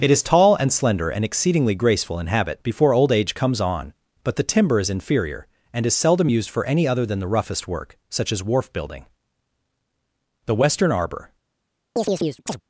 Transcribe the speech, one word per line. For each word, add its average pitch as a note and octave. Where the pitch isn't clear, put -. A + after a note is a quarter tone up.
It C#3
is C#3
tall F#3+
and C3+
slender F2+
and G#2
exceedingly C3+
graceful G2+
in E2+
habit E2
before C#3
old C3
age G#2+
comes C3
on, E2+
but B2+
the -
timber D#3+
is G2
inferior F#2+
and A#2
is A#2+
seldom E3
used A2+
for -
any D3
other B2
than G2+
the F#2
roughest G2+
work, -
such -
as F#2+
wharf A#2+
building. D2
The A2+
Western D3
arbor E2+